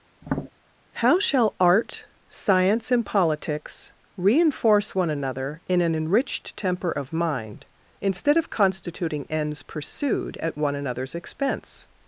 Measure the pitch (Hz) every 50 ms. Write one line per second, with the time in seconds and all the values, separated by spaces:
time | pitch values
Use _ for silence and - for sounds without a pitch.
0 | _ _ _ _ - - - - - - _ _ _ _ _ _ _ _ _ -
1 | - 247 302 381 - - - 262 233 214 - _ 185 175 180 214 - - - -
2 | - _ _ _ _ _ - - - - 190 185 180 190 214 233 - - 247 240
3 | 226 - - 208 175 160 151 151 - - 147 151 _ - - - - - _ _
4 | _ _ _ - 175 196 240 311 349 311 - - - 220 208 208 202 - - 190
5 | 180 165 151 143 143 135 131 135 131 139 151 160 _ - 185 180 175 170 160 160
6 | 156 156 180 233 277 - - - _ - - - - 185 180 180 - 175 - 143
7 | 135 - 156 165 170 165 143 123 110 110 101 - - _ _ _ _ _ _ _
8 | - 196 196 - - 285 302 330 - - - - 208 185 185 - - 170 - -
9 | 180 160 156 147 139 - 156 156 151 151 151 - - - - 156 143 - - -
10 | 285 285 208 135 - 123 - - - 165 - 147 151 143 143 143 143 135 123 139
11 | 131 131 - 175 - - - - 277 269 156 92 - - - - - _ _ _
12 | _